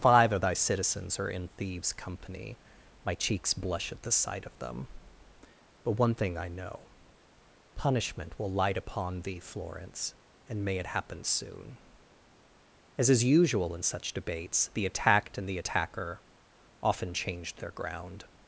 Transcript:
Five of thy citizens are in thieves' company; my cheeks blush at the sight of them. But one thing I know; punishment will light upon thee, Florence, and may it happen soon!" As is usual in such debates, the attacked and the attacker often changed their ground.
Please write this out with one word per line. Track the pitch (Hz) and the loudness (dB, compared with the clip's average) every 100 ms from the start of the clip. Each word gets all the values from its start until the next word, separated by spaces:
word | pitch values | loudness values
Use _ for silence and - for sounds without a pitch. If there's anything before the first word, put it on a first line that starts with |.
Five | 127 120 117 | 10 10 8
of | 101 | 4
thy | 95 | 2
citizens | 87 - 98 - 98 92 - | 2 2 2 0 -2 -4 -4
are | 98 | -2
in | 95 90 | -4 -6
thieves' | - 98 90 - | -6 -6 -4 -4
company; | - - 90 - 90 107 120 - - - - | -6 -8 -10 -10 -10 -10 -12 -18 -20 -20 -6
my | 98 | -4
cheeks | 90 - 104 - | -2 0 0 0
blush | - 95 85 - | -2 -2 -2 -4
at | - | -8
the | 120 | 0
sight | - - 95 | 0 0 -4
of | - - | -10 -10
them. | - 60 135 - - - - - - - - - | -8 -8 -10 -12 -16 -20 -20 -20 -20 -20 -20 -6
But | 120 110 | -2 4
one | 120 | 4
thing | 113 98 85 | 4 0 0
I | 87 | -6
know; | 90 90 - - - - - - - - - - | -8 -10 -12 -16 -20 -20 -20 -20 -20 -20 -20 -12
punishment | - 143 123 - - 85 - | -2 2 2 0 -6 -10 -4
will | 101 | -2
light | 95 98 98 | 2 2 0
upon | - 110 90 92 | -4 -4 -4 -4
thee, | 92 90 | -6 -8
Florence, | - - 85 80 85 - - - - - - | -10 -8 -8 -8 -12 -8 -8 -8 -20 -20 -6
and | 107 | -2
may | 101 95 | 0 -2
it | 87 | -2
happen | - - - | -4 -4 -8
soon!" | - - 101 - - 123 - - - - - - - - - - - - | -2 -2 -4 -12 -14 -16 -20 -20 -20 -20 -20 -20 -20 -20 -20 -20 -12 2
As | 127 | 6
is | 123 | 6
usual | 123 156 175 107 87 | 8 6 6 2 0
in | 85 | -2
such | - - - | -4 -4 -6
debates, | - - 82 85 - - | -6 -4 -6 -2 0 0
the | - 95 | 0 -2
attacked | - - 104 - - | 2 6 6 4 -6
and | 98 | -4
the | 92 | -4
attacker | - 92 82 - 85 87 - - - - - - | -2 -2 -2 -6 -8 -8 -14 -20 -20 -20 -20 0
often | 113 - 95 | 0 0 -2
changed | 87 - 87 85 - | -4 -4 -6 -10 -10
their | 90 | -12
ground. | - 85 85 90 95 - - | -8 -8 -8 -10 -12 -16 -20